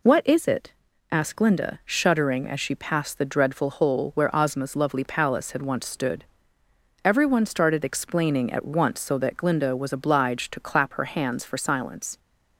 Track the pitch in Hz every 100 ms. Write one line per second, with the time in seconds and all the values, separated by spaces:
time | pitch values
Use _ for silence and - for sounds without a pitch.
0 | 226 302 - 320 - - - _ _ _
1 | _ 165 151 - 220 180 - - - -
2 | 185 156 143 127 - 139 - 139 - 156
3 | - - 139 143 135 - 139 - 151 131
4 | 143 - 147 151 151 139 135 143 147 131
5 | 135 - 147 123 - - 139 127 - -
6 | 131 - - _ _ _ _ _ _ _
7 | 190 220 294 247 214 - 160 156 139 -
8 | - 175 160 139 120 - - 160 143 -
9 | - 135 127 - 175 160 135 127 139 135
10 | 143 147 127 120 - - - 156 139 -
11 | 139 170 131 123 - 135 - 135 73 76
12 | - - _ _ _